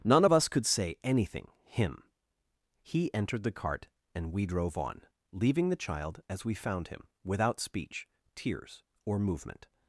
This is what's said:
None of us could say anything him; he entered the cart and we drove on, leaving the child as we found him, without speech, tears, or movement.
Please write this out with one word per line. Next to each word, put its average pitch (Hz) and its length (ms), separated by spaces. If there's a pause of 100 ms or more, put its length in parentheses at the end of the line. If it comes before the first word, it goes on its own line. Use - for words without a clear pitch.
None 143 220
of 196 80
us 160 180
could 135 160
say 87 380
anything 127 440 (160)
him; 85 400 (800)
he 165 300
entered 104 300
the 113 80
cart - 360 (260)
and 82 180
we 98 140
drove 87 320
on, 67 280 (260)
leaving 139 380
the 180 60
child 78 540
as 95 160
we 113 80
found 95 360
him, - 180 (160)
without 110 360
speech, - 480 (280)
tears, - 480 (220)
or 104 140
movement. - 480 (220)